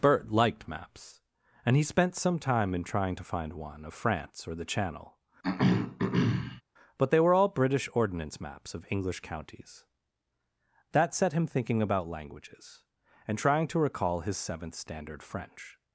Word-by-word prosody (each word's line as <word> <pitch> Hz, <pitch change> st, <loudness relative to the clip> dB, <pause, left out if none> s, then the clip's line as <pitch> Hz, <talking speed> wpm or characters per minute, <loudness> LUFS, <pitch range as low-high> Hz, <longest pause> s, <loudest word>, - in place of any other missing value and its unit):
Bert 140 Hz, -6 st, +5 dB
liked 110 Hz, 0 st, +3 dB
maps, -, -, -13 dB, 0.4 s
and 120 Hz, +2 st, +4 dB
he 150 Hz, -, +6 dB
spent 180 Hz, +4 st, +2 dB
some 180 Hz, -2 st, +1 dB
time 115 Hz, -9 st, +1 dB
in 90 Hz, -1 st, -2 dB
trying 95 Hz, 0 st, -2 dB
to 95 Hz, -, -12 dB
find 85 Hz, -3 st, -6 dB
one 75 Hz, 0 st, -12 dB
of 80 Hz, -, -13 dB
France -, -, -3 dB
or 80 Hz, -, -7 dB
the 85 Hz, 0 st, -8 dB
Channel; -, -, -5 dB, 1.8 s
but 135 Hz, -1 st, +2 dB
they 160 Hz, -, +6 dB
were 175 Hz, +2 st, +7 dB
all 195 Hz, +2 st, +6 dB
British 130 Hz, -, +1 dB
ordnance 90 Hz, -, -1 dB
maps -, -, -12 dB
of 85 Hz, +3 st, -11 dB
English 95 Hz, -3 st, -3 dB
counties. -, -, -13 dB, 1.1 s
That 160 Hz, +3 st, +4 dB
set 190 Hz, -4 st, +2 dB
him 165 Hz, 0 st, +2 dB
thinking 120 Hz, -6 st, -1 dB
about 95 Hz, -5 st, 0 dB
languages 75 Hz, -4 st, -14 dB, 0.4 s
and 105 Hz, 0 st, -2 dB
trying 150 Hz, +5 st, +3 dB
to 165 Hz, -, -1 dB
recall 90 Hz, -, 0 dB
his 100 Hz, 0 st, -4 dB
seventh 80 Hz, -1 st, -7 dB
standard 75 Hz, -1 st, -10 dB
French. -, -, -12 dB
105 Hz, 160 wpm, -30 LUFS, -, 1.8 s, were